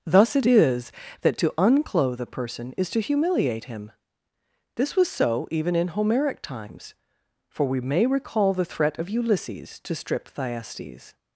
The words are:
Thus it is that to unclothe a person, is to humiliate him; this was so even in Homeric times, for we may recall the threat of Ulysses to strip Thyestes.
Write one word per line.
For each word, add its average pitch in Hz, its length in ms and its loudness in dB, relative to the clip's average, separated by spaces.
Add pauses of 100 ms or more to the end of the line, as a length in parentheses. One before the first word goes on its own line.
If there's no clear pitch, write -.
Thus 185 300 4
it 262 120 2
is 139 440 4 (300)
that 143 160 2
to - 200 0
unclothe 175 600 2
a 123 60 -4
person, 123 520 -8
is 180 140 -2
to 226 100 0
humiliate 277 640 0
him; 107 260 -10 (840)
this 285 200 -2
was 359 140 4
so 120 420 0
even 165 240 0
in 170 140 0
Homeric 214 520 0
times, - 540 -12 (540)
for 143 180 0
we 127 140 -2
may 143 240 2
recall 254 480 0
the 180 120 0
threat - 320 -2
of 175 120 -6
Ulysses 202 720 -4
to - 120 -6
strip - 340 -4
Thyestes. - 880 -8 (220)